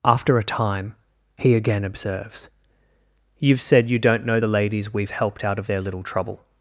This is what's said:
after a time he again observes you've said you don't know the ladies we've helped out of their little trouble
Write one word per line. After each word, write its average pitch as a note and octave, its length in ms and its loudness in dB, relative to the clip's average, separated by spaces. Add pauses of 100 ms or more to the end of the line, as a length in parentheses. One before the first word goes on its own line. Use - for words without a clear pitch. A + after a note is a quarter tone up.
after B2+ 340 4
a A2 60 2
time G#2 520 -4 (420)
he B2 180 4
again G#2+ 280 0
observes G2 680 -8 (880)
you've C#3 220 2
said A#2+ 280 4
you A#2+ 100 0
don't A2+ 260 2
know A2+ 140 0
the A2+ 100 2
ladies G#2 460 -2
we've G#2 180 -4
helped - 340 -4
out G2+ 140 -2
of G2+ 100 -8
their G2 140 -2
little F#2 220 -8
trouble F#2 420 -6 (160)